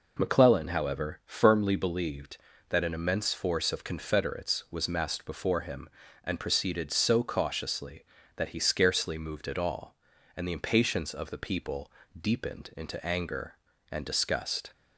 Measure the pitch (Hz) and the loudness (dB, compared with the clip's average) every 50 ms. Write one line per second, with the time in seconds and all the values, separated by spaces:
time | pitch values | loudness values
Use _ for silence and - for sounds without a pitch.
0 | _ _ _ - 92 - - - 127 127 110 82 78 82 85 82 73 71 67 67 | _ _ _ -2 0 2 8 8 10 10 8 6 2 -2 -2 0 0 0 -2 -2
1 | 76 76 82 - _ - - - - 107 110 107 104 98 98 85 90 90 82 90 | -4 -6 -6 -10 _ -16 0 6 8 8 8 8 4 0 0 0 0 -2 0 -2
2 | 87 78 71 69 71 - - - _ - - - _ _ - 87 82 85 82 82 | -2 -2 -4 -6 -10 -14 -18 -20 _ -20 -20 -20 _ _ 0 0 2 0 -2 -2
3 | 82 87 92 104 104 - - - - 90 85 80 - - - - - - 90 78 | 0 0 0 0 0 -4 -4 -2 -2 0 0 0 0 -2 -4 -4 -6 -8 -8 -8
4 | - - - 101 90 - - - - - - - - _ - 82 - - 87 85 | -2 2 2 2 2 2 -6 -6 -4 -4 -4 -4 -4 _ -6 -4 -4 -2 -2 -2
5 | 80 80 - - - - - - - 92 90 82 - - 67 69 67 - _ - | -2 -2 -4 -8 -8 -10 -10 -2 0 2 2 2 0 -4 -8 -10 -10 -16 _ -20
6 | - - - - _ - 90 - - 90 - - - 95 82 85 80 73 - - | -20 -20 -20 -10 _ -6 -4 -4 0 0 0 0 0 0 -2 -2 -4 -2 -2 0
7 | - - 117 117 120 - - 95 80 71 - - - - - - 71 67 80 - | 2 4 4 2 2 0 0 0 0 0 -2 -4 -4 -6 -6 -6 -8 -12 -14 -16
8 | _ _ - - - _ _ - 82 - - 82 - - - - 95 92 90 - | _ _ -20 -20 -20 _ _ -6 -6 -6 -4 -2 0 0 4 4 4 4 4 2
9 | - - 80 80 80 78 78 76 - - 76 90 87 87 65 - - - _ _ | -2 -2 -4 -4 -4 -6 -8 -6 -6 -6 -4 -2 -2 -2 -2 -4 -10 -14 _ _
10 | _ _ _ _ _ _ _ - 90 90 85 80 - - - 113 117 - - 92 | _ _ _ _ _ _ _ -6 -4 -4 -4 -4 -2 4 4 4 4 4 0 -2
11 | 78 - - 69 82 - - - - - 92 85 - - 71 69 73 - _ - | -4 -4 -8 -8 -8 -8 -8 -10 -4 -4 -4 -4 -2 -4 -6 -6 -8 -12 _ -20
12 | - _ _ 85 - 104 117 - - - - - - - - - 80 - - - | -20 _ _ -4 0 0 0 0 -2 -8 -8 -8 -14 -14 -10 -10 -10 -8 -8 -6
13 | - 85 87 90 87 - - 65 - - - _ _ _ _ _ _ _ 80 76 | -2 -2 -2 0 -2 -2 -4 -6 -6 -8 -14 _ _ _ _ _ _ _ -6 -6
14 | 69 - - - - - 87 65 - - - - - - - _ _ _ _ | -4 -2 -2 -2 0 0 -2 -2 -2 -6 -6 -6 -8 -10 -20 _ _ _ _